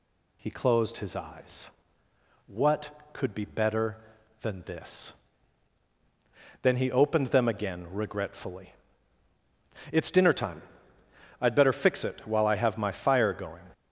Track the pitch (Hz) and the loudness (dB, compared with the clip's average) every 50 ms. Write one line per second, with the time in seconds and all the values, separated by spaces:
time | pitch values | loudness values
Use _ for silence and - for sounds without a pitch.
0 | _ _ _ _ _ _ _ _ - 110 - - - 127 117 117 113 107 - - | _ _ _ _ _ _ _ _ -10 -8 -8 0 2 4 4 4 2 0 -4 -8
1 | 104 95 - 95 85 80 - 87 - - - - - - _ _ _ _ _ _ | -8 -6 -6 -8 -10 -10 -16 -18 -14 -12 -12 -12 -12 -16 _ _ _ _ _ _
2 | _ _ _ _ _ _ _ _ _ - 98 104 135 151 151 - - - - - | _ _ _ _ _ _ _ _ _ -12 -4 2 2 2 2 0 -4 -14 -16 -18
3 | - - - - 143 120 98 110 104 - - - 107 110 104 110 113 110 107 - | -20 -18 -6 -4 -4 -4 -2 -6 -8 -6 -2 0 0 2 2 0 -2 -2 -4 -10
4 | - - - _ _ _ _ _ - 113 98 92 85 - 87 82 - - - - | -20 -20 -20 _ _ _ _ _ -6 -6 -6 -6 -10 -12 -12 -12 -12 -12 -12 -12
5 | - - - _ _ _ _ _ _ _ _ _ _ _ _ _ _ _ _ _ | -12 -14 -16 _ _ _ _ _ _ _ _ _ _ _ _ _ _ _ _ _
6 | _ _ _ _ _ _ _ - - - - _ - 131 123 123 131 127 - 127 | _ _ _ _ _ _ _ -20 -20 -20 -20 _ 2 2 2 2 0 2 4 4
7 | 147 147 - 156 139 123 - 127 120 120 107 95 104 98 90 87 87 82 92 101 | 4 4 4 0 0 4 2 4 4 2 0 0 -4 -4 -4 -6 -10 -8 -4 -6
8 | 107 95 - 101 98 98 - - - 101 90 92 92 - _ _ _ _ _ _ | -6 -4 -4 -4 -4 -4 -8 -10 -10 -10 -10 -10 -16 -18 _ _ _ _ _ _
9 | _ _ _ _ _ _ _ _ _ _ _ _ _ _ _ - - 147 151 160 | _ _ _ _ _ _ _ _ _ _ _ _ _ _ _ -20 -14 -2 -2 -2
10 | - - - 143 190 175 - - 104 92 82 71 - - - - _ _ _ _ | -2 2 2 4 4 4 4 2 -2 -6 -6 -12 -18 -20 -20 -20 _ _ _ _
11 | _ _ _ - - - - _ 127 120 110 139 139 135 127 - - - - - | _ _ _ -20 -20 -20 -8 _ 0 2 4 4 4 4 2 4 2 2 2 2
12 | - 101 - - - 107 110 107 107 107 107 101 117 113 95 113 107 101 95 - | -6 -6 -6 -8 -6 -2 0 2 4 2 2 2 2 0 0 0 -2 -2 -2 0
13 | - 139 135 127 113 101 92 - 95 80 82 85 87 92 - _ _ _ | 2 2 4 4 4 2 0 -4 -8 -12 -12 -14 -18 -20 -20 _ _ _